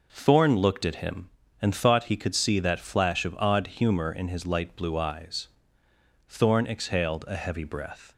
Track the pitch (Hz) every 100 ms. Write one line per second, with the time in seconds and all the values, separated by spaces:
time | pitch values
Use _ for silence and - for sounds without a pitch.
0 | _ - - 147 160 107 98 - 85 -
1 | 85 85 92 _ _ _ 104 - 123 120
2 | - 104 113 - - 98 90 85 - 104
3 | 92 85 87 85 104 101 90 - 117 92
4 | 80 82 90 90 87 87 87 - 87 80
5 | 80 76 82 - - _ _ _ _ _
6 | _ _ _ - 110 113 117 113 - 92
7 | 82 80 - 92 - 82 73 73 73 -
8 | -